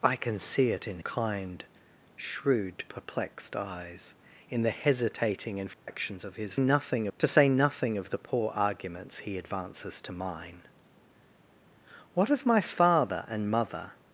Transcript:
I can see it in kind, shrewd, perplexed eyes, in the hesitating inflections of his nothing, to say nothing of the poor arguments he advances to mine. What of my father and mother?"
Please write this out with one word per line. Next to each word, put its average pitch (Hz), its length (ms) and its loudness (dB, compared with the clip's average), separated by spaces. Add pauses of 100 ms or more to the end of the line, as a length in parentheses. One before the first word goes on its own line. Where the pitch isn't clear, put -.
I 127 120 4
can 113 240 -2
see 127 320 2
it 95 160 -2
in 92 120 -8
kind, 98 640 -4 (520)
shrewd, 104 760 -2
perplexed - 640 -8
eyes, 90 600 -8 (340)
in 117 140 0
the 113 60 4
hesitating 113 880 0
inflections - 680 -8
of 98 120 -12
his 107 220 -8
nothing, 135 500 2 (100)
to - 80 4
say 143 220 8
nothing 131 500 2
of 92 140 -4
the - 60 -2
poor 110 360 -2
arguments 95 680 -2
he 98 180 -6
advances 92 640 -8
to - 100 -10
mine. 87 500 -8 (1500)
What 208 160 4
of 277 160 2
my 226 160 6
father 143 640 4
and 107 220 -2
mother?" 101 440 -2 (200)